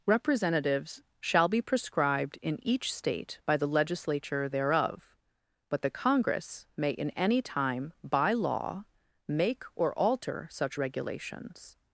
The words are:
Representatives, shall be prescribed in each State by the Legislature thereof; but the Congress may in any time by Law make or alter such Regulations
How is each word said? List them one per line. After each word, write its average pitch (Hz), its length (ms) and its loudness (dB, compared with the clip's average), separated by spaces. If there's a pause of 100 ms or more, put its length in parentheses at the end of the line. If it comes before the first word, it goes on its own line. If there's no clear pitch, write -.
Representatives, 165 960 2 (160)
shall 170 280 4
be 220 140 2
prescribed 143 800 0
in 156 220 -2
each - 280 0
State - 540 -4
by 151 100 4
the 151 120 0
Legislature 147 840 0
thereof; 139 680 0 (540)
but 143 140 -2
the 139 80 0
Congress - 760 0 (100)
may 147 160 0
in 147 200 -4
any 220 300 2
time 135 520 -2 (100)
by 143 300 2
Law 175 520 -2 (420)
make 165 360 0 (120)
or 165 180 2
alter 165 580 0
such - 280 -4
Regulations - 1000 -6 (180)